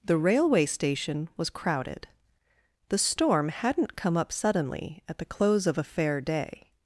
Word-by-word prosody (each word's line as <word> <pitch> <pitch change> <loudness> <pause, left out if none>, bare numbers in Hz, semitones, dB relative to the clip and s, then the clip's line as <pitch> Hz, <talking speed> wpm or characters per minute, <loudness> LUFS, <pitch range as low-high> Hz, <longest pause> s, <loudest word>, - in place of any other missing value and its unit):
The 170 -4 +2
railway 200 - +4
station 150 +2 -2
was 165 - -2
crowded. - - -4 0.8
The 195 - +1
storm 200 - +3
hadn't 255 - -1
come 175 -4 -1
up 165 - -2
suddenly 170 -6 -2
at 160 - -11
the 170 - -7
close 205 +2 +1
of 165 - +1
a 155 - 0
fair 150 -1 -2
day. 155 +1 -5
165 Hz, 160 wpm, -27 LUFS, 155-205 Hz, 0.8 s, railway